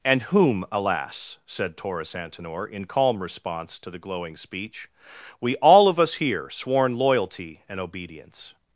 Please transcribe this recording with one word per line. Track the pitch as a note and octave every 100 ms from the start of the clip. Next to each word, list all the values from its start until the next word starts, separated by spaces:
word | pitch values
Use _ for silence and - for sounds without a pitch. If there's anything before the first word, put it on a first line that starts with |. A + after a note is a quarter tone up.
"And | C3+ C3
whom, | A2+ G3+ E3 G2+ F2+
alas!" | G#2+ G2 E2 C2+ - - -
said | _ - F#2+ D#2+
Taurus | G2+ F2 D#2
Antinor | F2+ E2 - E2+ E2 G#2+
in | G2+
calm | F#2+ C#3 C3 G#2+
response | F2+ - - E2 E2 -
to | -
the | F2
glowing | F#2+ F2+ E2+
speech, | D#2+ - F#2 F2 - - _ - - - -
"we | B2 C3
all | D3+ G3 G3+
of | E3+
us | D#3+
here | - D3 F#2 C2+
sworn | - C3 C3+ C3
loyalty | A#2+ C3+ B2+ F#2+ - E2+ D#2+ _
and | F#2+
obedience." | F2+ F#2 F2 D#2 - - - _ _